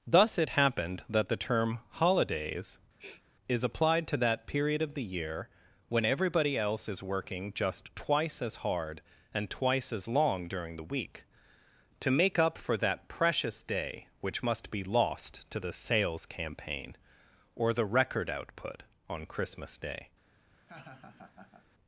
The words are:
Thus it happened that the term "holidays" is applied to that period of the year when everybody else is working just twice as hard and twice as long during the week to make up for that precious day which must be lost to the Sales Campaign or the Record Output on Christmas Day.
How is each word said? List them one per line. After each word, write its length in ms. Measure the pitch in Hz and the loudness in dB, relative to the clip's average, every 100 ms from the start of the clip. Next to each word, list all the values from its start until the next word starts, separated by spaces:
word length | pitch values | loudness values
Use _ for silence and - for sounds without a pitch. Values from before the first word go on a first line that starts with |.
Thus 320 | - 165 214 - | 6 6 6 4
it 120 | 156 | 2
happened 540 | - 139 104 85 90 - | 4 4 4 -2 -4 2
that 220 | 107 107 | 2 2
the 80 | 113 | -2
term 420 | - 117 113 113 - | 2 2 2 -2 -8
"holidays" 880 | - 175 190 123 80 78 82 101 - _ _ - - _ _ - | 2 4 4 2 0 -2 -4 -6 -14 _ _ -18 -18 _ _ -2
is 140 | 120 | 0
applied 440 | 117 - 160 165 165 | 0 2 2 2 0
to 100 | 139 | 2
that 300 | 120 113 - | 2 2 -2
period 340 | 143 147 151 | -2 0 0
of 120 | 156 | -2
the 100 | 143 | -4
year 460 | 107 90 80 80 110 - - _ _ | -4 -2 -2 -4 -8 -16 -20 _ _
when 160 | 117 113 | 2 4
everybody 520 | 139 180 165 147 135 | 4 4 4 2 2
else 300 | 104 107 - | 0 0 -2
is 140 | 95 | -4
working 500 | 95 95 - 90 101 | -2 -2 -2 -6 -6
just 380 | - 98 - - - | 0 0 0 -12 -10
twice 480 | - 147 160 - | 0 2 2 -4
as 140 | 117 - | -6 -2
hard 440 | 110 90 78 80 _ - _ | -2 0 -2 -8 _ -20 _
and 160 | 107 104 | -4 -4
twice 420 | - 127 131 - | 0 0 0 -2
as 160 | 110 101 | -6 -2
long 400 | 127 151 95 87 | 0 2 0 -2
during 280 | 92 85 82 | -6 -6 -8
the 80 | |
week 400 | 80 135 - - - _ _ _ _ _ _ _ | -6 -6 -6 -14 -20 _ _ _ _ _ _ _
to 120 | 135 | 2
make 260 | 135 185 - | 4 4 4
up 200 | 160 - | 2 0
for 200 | - 110 | -2 0
that 300 | 104 - - | 2 -2 -8
precious 560 | - 170 156 120 - | 0 2 2 -2 -6
day 440 | - 98 73 - - _ | -4 -4 -2 -8 -16 _
which 240 | 98 - | -6 -2
must 260 | 120 113 - | -2 -2 -4
be 140 | 104 | -6
lost 680 | 92 117 92 76 - - - | 0 2 2 0 -8 -12 -8
to 100 | 110 | -6
the 120 | 92 | -4
Sales 540 | - - 113 95 82 - | -4 2 2 2 -2 -8
Campaign 680 | - 80 73 - 71 - - _ - _ _ _ - | -8 -8 -8 -8 -8 -8 -16 _ -20 _ _ _ -2
or 180 | 117 | 0
the 120 | 117 104 | 2 2
Record 440 | 117 127 117 82 | 2 2 0 -2
Output 540 | 71 - - - - - _ - | -6 -8 -10 -10 -10 -18 _ -8
on 160 | 82 78 | -8 -6
Christmas 520 | - 95 - 71 - | -4 -4 -4 -10 -8
Day. 300 | 76 - - _ _ _ _ _ _ 165 147 120 123 - 92 - 95 - _ _ | -8 -8 -12 _ _ _ _ _ _ -18 -18 -18 -20 -20 -20 -20 -20 -20 _ _